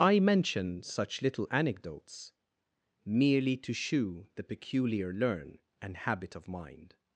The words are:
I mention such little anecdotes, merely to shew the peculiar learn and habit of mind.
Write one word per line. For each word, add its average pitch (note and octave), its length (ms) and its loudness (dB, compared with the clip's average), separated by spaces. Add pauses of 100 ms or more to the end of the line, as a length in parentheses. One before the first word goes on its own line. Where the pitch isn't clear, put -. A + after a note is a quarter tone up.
I G3 180 8
mention F#2 640 2
such - 400 -4
little C3 300 0
anecdotes, A2+ 800 -4 (720)
merely C3+ 520 4
to B2+ 140 -8
shew G2+ 640 -2
the - 80 -10
peculiar G#2+ 720 -2
learn G2 460 -2 (200)
and F#2+ 160 -10
habit F#2+ 400 -6
of E2+ 120 -12
mind. F2 480 -12 (200)